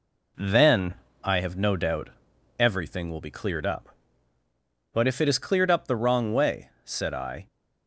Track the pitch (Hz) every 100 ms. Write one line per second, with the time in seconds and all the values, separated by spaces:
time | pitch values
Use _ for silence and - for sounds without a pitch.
0 | _ _ _ - 98 107 151 113 92 -
1 | _ _ - 95 90 90 104 95 85 80
2 | - - _ _ _ - 120 95 78 92
3 | 85 80 76 - 104 82 95 87 - _
4 | _ _ _ _ _ _ _ _ _ 113
5 | 120 - 147 135 - 190 180 170 - 117
6 | 120 123 113 113 143 58 - _ - -
7 | 87 67 65 67 95 _ _ _